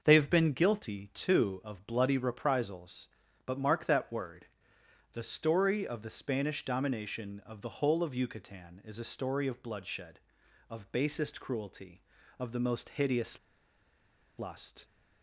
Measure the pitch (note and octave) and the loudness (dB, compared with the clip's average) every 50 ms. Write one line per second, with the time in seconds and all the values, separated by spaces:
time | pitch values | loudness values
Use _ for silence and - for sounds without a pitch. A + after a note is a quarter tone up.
0 | _ - D#3 D#3 C#3+ C#3+ - E3 E3 D#3+ C3 - E3 G3+ G#3+ G#3 - - G2+ G2 | _ 10 10 10 8 6 6 6 6 6 4 6 6 6 6 2 -2 -6 -6 -6
1 | G2+ G#2 _ - - - D3+ C#3+ A#2 G2 F#2+ F#2 - G#2+ G#2 F2+ - - A2+ A#2+ | -8 -8 _ -4 0 4 4 4 4 2 0 -6 -8 -10 -10 -10 -8 -2 2 2
2 | B2+ C3 C#3 C3 A#2+ B2+ A#2+ - - D3 C3+ B2+ A#2 G2 G2 F2+ F2 F2+ - - | 4 4 2 2 2 0 -2 0 0 2 2 2 0 -2 -6 -12 -12 -14 -16 -16
3 | - _ _ _ _ _ _ _ _ - C3 C#3 C3+ C#3 D#3+ D#3+ - - D3+ C3+ | -18 _ _ _ _ _ _ _ _ -6 -4 0 2 2 2 2 4 2 2 2
4 | - - A#2 A2+ F#2 E2+ E2 E2+ - _ _ _ _ _ _ _ _ _ _ _ | 2 -2 -4 -4 -4 -6 -10 -18 -20 _ _ _ _ _ _ _ _ _ _ _
5 | _ _ _ A#2 A2+ - - - - D#3+ D#3+ F#3 G3 G3 G#3 G#3+ F#3+ - A#2+ A2 | _ _ _ -8 -6 -6 -6 0 0 2 2 4 4 2 2 0 -2 -4 -6 -6
6 | G#2+ A2+ - - - - C3+ C3+ C#3 D3+ D3 - - - B2 C3 C#3 C#3 B2+ A2 | -6 -8 -10 -6 -2 -2 0 0 0 0 -2 -4 -4 -2 -2 0 0 0 -2 -2
7 | G#2 G#2 - - G#2+ G2+ G2+ G2+ - - A2 G#2 G2+ A2+ - - C#3+ D3 D#3+ E3 | -4 -6 -6 -8 -8 -8 -10 -12 -12 -14 -14 -8 -10 -10 -4 0 2 2 4 2
8 | F3 D3+ B2+ B2 C3 A#2+ - A2 - - G2 F#2 F2 E2+ F2 F#2+ - A2 G#2 A2+ | 0 -2 0 -2 -2 -2 -4 -12 -12 -12 -14 -14 -14 -14 -16 -16 -14 -10 -8 -8
9 | A2+ - - - C3+ C3 C3+ C#3+ C#3+ C3+ B2 - - A#2 A2 G2+ F#2 - - - | -6 -8 -4 -4 -2 -2 0 0 -2 -2 -4 -6 -8 -8 -8 -6 -6 -8 -10 -10
10 | F2+ E2 - - _ _ _ _ _ _ _ _ _ _ A2+ A2+ G2+ _ - A#2+ | -10 -14 -18 -20 _ _ _ _ _ _ _ _ _ _ -12 -12 -10 _ -2 0
11 | C#3+ D3+ - - D3+ - - - - - B2+ A2 G#2 F#2+ - - G2 F2+ E2+ - | 0 0 0 -2 -4 -4 -4 -10 -6 -4 -4 -4 -4 -8 -12 -14 -16 -16 -16 -20
12 | _ _ _ _ - - - - B2+ A#2 A#2 B2 B2 B2 A#2+ A#2 - - - - | _ _ _ _ -20 -20 -8 -8 -6 -4 -2 0 2 2 0 0 -4 -8 -2 0
13 | C#3+ C3+ B2+ A#2+ A2+ - - - _ _ _ _ _ _ _ _ _ _ _ _ | 0 2 2 0 0 -2 -8 -14 _ _ _ _ _ _ _ _ _ _ _ _
14 | _ _ _ _ _ _ _ - G#2+ F2+ E2 - - - - - - _ _ _ | _ _ _ _ _ _ _ -10 -10 -10 -8 -12 -14 -14 -14 -16 -20 _ _ _
15 | _ _ _ _ | _ _ _ _